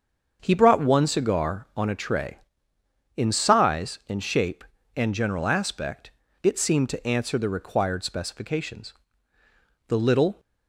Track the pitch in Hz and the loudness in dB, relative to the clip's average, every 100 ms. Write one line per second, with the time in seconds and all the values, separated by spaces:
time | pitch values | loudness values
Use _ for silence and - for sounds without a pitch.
0 | _ _ _ _ - 185 226 208 135 139 | _ _ _ _ 0 4 6 6 4 4
1 | 151 151 117 92 78 101 - - 104 101 | 4 0 0 0 0 -4 -10 -4 -4 -4
2 | - 92 69 - _ _ _ _ _ _ | -4 -4 -4 -14 _ _ _ _ _ _
3 | _ - 113 107 - 226 135 80 98 - | _ -2 -2 0 2 4 4 0 -6 -12
4 | - 101 - 147 92 - - _ _ - | -8 -6 -2 0 0 -4 -20 _ _ -4
5 | 117 104 110 92 87 170 196 - 71 - | -2 0 -2 0 -2 -2 -4 -6 -8 -10
6 | - _ _ _ 190 - - 156 127 - | -20 _ _ _ -2 0 0 0 0 -2
7 | 120 120 - 127 110 95 - 113 95 92 | -2 -2 -2 -2 -2 -4 -2 0 0 -2
8 | - 90 85 - 110 156 - - 113 _ | -6 -6 -8 -10 -6 -6 -6 -14 -18 _
9 | _ _ _ _ _ _ _ _ _ 113 | _ _ _ _ _ _ _ _ _ 0
10 | 120 123 170 - _ _ | 2 4 2 -2 _ _